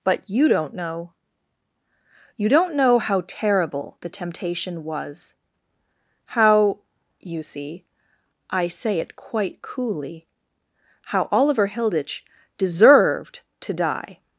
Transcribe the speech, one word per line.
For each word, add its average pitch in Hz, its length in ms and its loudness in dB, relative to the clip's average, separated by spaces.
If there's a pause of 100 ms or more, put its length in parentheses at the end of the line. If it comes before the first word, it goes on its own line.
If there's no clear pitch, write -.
But - 260 -2
you 247 180 2
don't 170 260 2
know 170 380 -8 (1200)
you 208 120 -2
don't 330 260 4
know 262 260 4
how 196 280 0
terrible 190 720 -2
the - 80 -12
temptation 175 760 -6
was 147 480 -8 (920)
how 214 520 4 (400)
you 165 240 -8
see 151 420 -10 (680)
I 180 160 -2
say 190 320 -2
it - 160 -6
quite - 460 -6
coolly 165 680 -6 (840)
how 190 220 -2
Oliver 247 360 2
Hilditch 202 580 -4 (320)
deserved 190 840 4 (200)
to - 120 -6
die. 165 460 -4 (200)